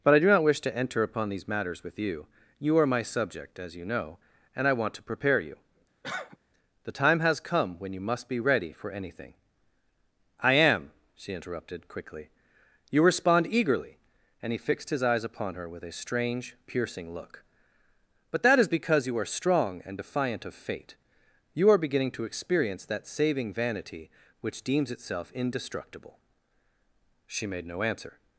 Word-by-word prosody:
But 145 - +8
I 150 - +10
do 175 - +4
not 200 -5 +8
wish 150 -1 +4
to 130 -4 -4
enter 125 -2 0
upon 110 0 -3
these 95 -2 -7
matters 100 -5 -4
with - - -12
you, 100 -8 -5 0.3
you 150 +3 +2
are 155 -2 +7
my 125 -2 +2
'subject,' 105 - -5
as 90 -2 -11
you 85 0 -12
know, 100 -7 -4 0.4
and 130 +1 +1
I 140 - +6
want 115 -4 -2
to - - -13
prepare - - +2
you. - - -10 1.3
The - - -9
time 155 +4 +5
has 160 -2 +3
come 145 - -1
when 95 -1 -8
you 95 - -9
must 120 +4 -4
be 125 -2 -3
ready 115 - +2
for 105 +5 -10
anything" 95 -3 -11 1.1
"I 130 +2 +6
am!" 145 - +6 0.2
she - - -10
interrupted, - - -10
quickly. 75 - -12 0.6
"You 150 +3 +5
respond 175 -1 +6
eagerly!" 430 - +1 0.4
and 115 - -4
he 115 - -2
fixed 150 - -3
his 150 -4 -2
eyes 120 -2 +2
upon 105 -5 -6
her 85 -1 -10
with 85 +1 -14
a 85 -1 -11
strange, 120 +3 -4
piercing 95 -9 -4
look. 85 - -13 0.9
"But - - -3
that 265 +2 +9
is 230 - +7
because 155 -4 +2
you 120 -2 -2
are - - -2
strong 145 - +2
and 95 +1 -11
defiant 115 +1 -3
of - - -11
fate. - - -9 0.6
You 185 +8 +4
are 210 -1 +10
beginning 140 -5 0
to 115 - -6
experience 110 - -2
that 105 -1 -5
saving 145 -8 -1
vanity 115 -8 -5 0.3
which - - -7
deems 140 0 0
itself 90 -7 -7
indestructible!" 125 -1 -7 1.1
She - - -4
made 90 -4 -7
no 85 +4 -6
answer. 110 -3 -4
120 Hz, 175 wpm, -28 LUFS, 100-150 Hz, 1.3 s, I